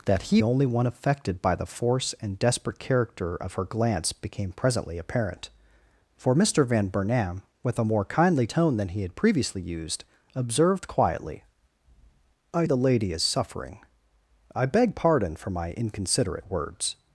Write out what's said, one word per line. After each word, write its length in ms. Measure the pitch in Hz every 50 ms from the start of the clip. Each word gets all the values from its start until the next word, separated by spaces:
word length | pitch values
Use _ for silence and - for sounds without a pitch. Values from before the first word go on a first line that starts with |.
| _
That 180 | - 98 92 -
he 180 | - 196 220
only 240 | - 113 123 135 139
one 200 | 127 117 120 120
affected 540 | 123 - - - 143 143 - _ - 95 92
by 140 | - 95 87
the 120 | - 90
force 480 | - - - 120 120 123 131 - - - -
and 180 | - 104 95 98
desperate 420 | - 120 120 - _ 117 101 _
character 560 | - - 135 127 113 - _ - 92 85 87
of 180 | - - 92 -
her 100 | - 92
glance 480 | - - 110 113 117 113 80 85 -
became 400 | - _ - - - - 101 92
presently 460 | - - - 131 120 101 - - 85 85
apparent, 520 | 82 - - 127 110 90 90 - - - _ _ _ _ _ _ _ _ _ _ _ _ _
for 180 | _ - 127 127
Mister 300 | 143 117 - - 160 143
Van 240 | 120 120 107 101 95
Burnam, 540 | - 104 98 101 123 127 104 90 87 98 - _ _ _
with 160 | - 123 - -
a 60 | 113
more 200 | 110 110 107 95
kindly 440 | _ - - 170 185 175 135 120
tone 320 | - - 160 170 160 127
than 120 | 104 101 87
he 120 | 87 107
had 140 | 98 90 -
previously 460 | - - 226 220 143 113 - - 98
used, 440 | 87 87 85 82 80 80 - - - _ _ _ _ _ _
observed 520 | 131 123 117 113 143 160 180 196 185 -
quietly: 560 | - - - 117 90 - - - 80 - - _ _ _ _ _ _ _ _ _ _ - _ - _ _ _ _ _ _ _ _ _ -
"I 100 | 170 165
the 140 | - 139
lady 340 | 127 127 131 127 117 107 92
is 100 | 80 85
suffering. 560 | - - - 135 117 - - - - - - - - _ _ _ _ _ _ _ _ _ _ _ _ _ -
I 100 | 110 127
beg 300 | 131 - 220 247 208 -
pardon 400 | - - 165 160 131 101 85 78
for 160 | - - 110
my 220 | 92 87 85 85 -
inconsiderate 760 | - 117 107 - - 95 - - - 127 92 82 82 - -
words. 460 | 95 85 73 - 90 _ - - - _ _ _